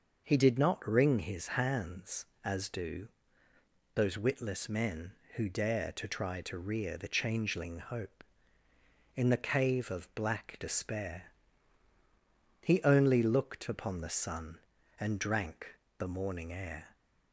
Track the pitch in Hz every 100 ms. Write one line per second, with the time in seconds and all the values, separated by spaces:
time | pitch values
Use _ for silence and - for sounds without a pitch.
0 | _ _ - 143 131 120 151 - - 120
1 | 147 120 87 92 - - 127 135 85 90
2 | - - - _ 107 98 98 95 85 80
3 | 104 _ _ _ _ _ _ _ _ -
4 | 104 101 113 - 110 92 - 107 113 82
5 | 85 - _ - 104 95 107 113 82 -
6 | 104 - 95 90 - 90 90 110 95 85
7 | 90 - 113 113 107 90 80 85 - 117
8 | 98 _ - _ _ _ _ _ _ _
9 | _ - 123 120 - 139 131 127 117 92
10 | - - 110 113 - - 80 - - 107
11 | 95 85 - _ _ _ _ _ _ _
12 | _ _ _ _ _ _ - 175 147 139
13 | 139 127 113 135 - - - 107 107 90
14 | 82 - - 82 80 82 _ _ _ -
15 | 107 104 104 107 85 - - - _ _
16 | 92 90 98 87 82 87 90 78 - _
17 | _ _ _